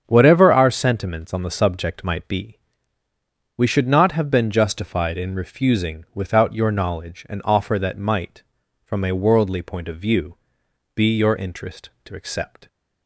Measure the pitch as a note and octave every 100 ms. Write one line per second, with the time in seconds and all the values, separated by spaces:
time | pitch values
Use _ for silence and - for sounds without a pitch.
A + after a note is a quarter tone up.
0 | _ A#2 C3 E3+ F#3 B2+ C3 - B2+ A#2
1 | F#2+ E2 E2 F#2 F2+ - G#2 F#2 E2+ -
2 | F#2 E2+ - F#2+ A2 - _ _ _ _
3 | _ _ _ _ _ - A#2+ C#3+ B2+ C#3+
4 | F#3 D#3 D3 C3+ A2+ G#2 G#2+ - G2 F2+
5 | E2+ F2 F#2 F#2+ F2+ - C3 A2+ F2 D#2+
6 | - G2 F#2+ A2 A2+ A2 A2 G2+ F2+ E2
7 | E2+ F2 - G#2 - G#2 - G#2 F#2 -
8 | G2+ G#2+ - - _ _ _ _ _ G#2
9 | F#2 F#2 G#2 A2+ G2+ F2+ - F2+ E2 D#2+
10 | G#2 G#2+ D2+ - _ _ _ _ _ -
11 | G#2+ A2 G#2+ A2 F#2+ - - - - _
12 | - F2 - - - _ - _ _ _